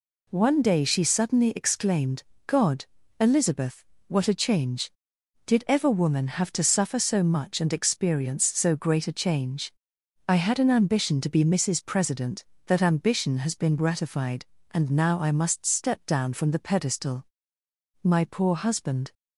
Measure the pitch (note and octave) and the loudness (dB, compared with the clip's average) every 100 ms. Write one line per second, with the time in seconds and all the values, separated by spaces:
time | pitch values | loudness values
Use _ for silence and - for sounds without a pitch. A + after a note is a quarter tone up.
0 | _ _ _ F3+ A#3 D#4 A#3 E3 C#3 - | _ _ _ 0 2 4 2 2 2 0
1 | E3 - A3 B3 A#3 - - - G3+ E3+ | 0 0 0 2 2 0 -4 -2 0 0
2 | C3 C3 - - - C#4 F#3+ C3 - - | -2 -4 -10 -20 -2 2 2 0 -8 -20
3 | _ _ A3+ D4 C4 C#3+ C3 - _ - | _ _ 2 4 2 -2 -4 -8 _ -20
4 | _ G3 F#3+ G3 - G3 B2+ B2 - _ | _ 0 0 0 0 0 0 -4 -8 _
5 | _ _ _ _ - A3+ - C#4+ D4+ F#3+ | _ _ _ _ 0 0 2 0 2 2
6 | E3+ C#3 C3+ - F3+ - D#3+ - G3 B3 | 2 0 -2 -4 -4 -2 0 0 0 -2
7 | - G#3 E3+ D#3+ - - D#3 D#3 - - | -2 0 2 0 -4 -4 -2 0 -2 -2
8 | F#3 D3+ C3 C3+ - - F3+ D3+ E3 D#3+ | -2 0 -2 -2 -2 0 0 0 0 0
9 | - - F#3+ D3+ B2+ C#3 - _ _ _ | -2 -4 -2 -2 -2 -6 -10 _ _ _
10 | _ _ - F3+ F3 B3+ C4 B3 F#3 G#3+ | _ _ 0 2 2 2 4 4 2 0
11 | - C#3+ D3 D#3 D#3 F3+ - E3 - G3 | 0 -2 2 2 4 2 0 -4 -2 -2
12 | F3+ C3+ B2 F#3+ - - - F3+ F3+ D#3 | -2 -2 -6 -8 -14 -20 -2 2 4 2
13 | G#3+ A#3+ - C3 C#3+ - E3 D3 D#3+ E3 | 0 -2 -2 -2 -2 -2 0 2 0 -2
14 | D#3+ D3 B2+ B2+ - - _ E3+ C#3+ C#3+ | -4 -4 -4 -6 -12 -20 _ -2 0 2
15 | E3 F3 D3+ D3+ E3 - - - C4 - | 2 0 0 0 0 -4 -4 -4 -2 -4
16 | - D3 B2+ B2 D3+ D#3 - F#3+ C#3 - | -2 -2 -2 -2 -2 -2 -2 -2 -2 -4
17 | C#3 B2+ - _ _ _ _ _ _ _ | -6 -8 -10 _ _ _ _ _ _ _
18 | F3 E3+ E3 - F#3 E3 A3 A3 - C3 | 0 2 0 0 0 0 -2 -4 -4 -4
19 | C3+ _ _ | -6 _ _